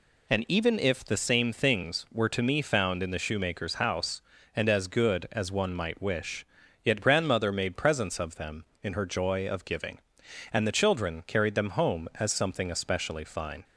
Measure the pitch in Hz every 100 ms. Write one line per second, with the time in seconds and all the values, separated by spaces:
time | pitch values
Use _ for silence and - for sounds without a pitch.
0 | _ _ _ 110 - 196 233 220 131 127
1 | - 104 - 120 120 107 139 107 82 -
2 | - 113 113 - 120 147 - 107 95 90
3 | 92 90 - 107 90 85 85 - 120 85
4 | - - _ - _ - 110 104 92 120
5 | 117 90 - 113 92 98 92 90 85 -
6 | 98 82 - - - _ - _ - 104
7 | 127 151 160 113 107 98 95 90 147 147
8 | 92 - 85 - 78 78 - _ 107 92
9 | 92 - 92 95 98 95 - 80 - -
10 | _ _ - - - 113 107 - 208 156
11 | 92 80 - 110 107 104 104 - 165 85
12 | 82 - 107 - 98 - 92 82 - 90
13 | - 78 78 - 78 76 -